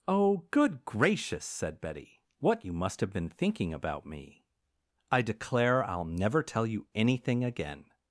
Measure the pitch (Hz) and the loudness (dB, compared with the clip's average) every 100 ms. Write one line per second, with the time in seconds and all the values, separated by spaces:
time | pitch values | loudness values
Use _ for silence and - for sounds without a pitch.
0 | - 196 202 196 - 285 294 143 - 104 | 2 4 4 2 2 4 4 2 -6 2
1 | 156 208 - 78 - - 82 78 80 73 | 2 2 -2 -6 -6 -6 -6 -4 -8 -8
2 | - _ _ _ 160 226 95 85 92 - | -14 _ _ _ 0 0 -2 -2 -2 0
3 | 92 92 82 - 185 214 87 76 78 73 | -4 -2 -6 0 -2 0 -4 -2 -4 -6
4 | 71 76 69 - _ _ _ _ _ _ | -8 -14 -14 -20 _ _ _ _ _ _
5 | _ 127 113 110 - 123 120 127 - 87 | _ 0 0 -6 -2 2 4 2 0 -4
6 | 82 85 101 156 147 - 113 110 - 107 | -4 0 2 2 0 -2 0 -4 -4 2
7 | 113 127 - 120 123 117 73 73 - _ | 2 2 0 -2 -2 -4 -8 -8 -18 _
8 | _ | _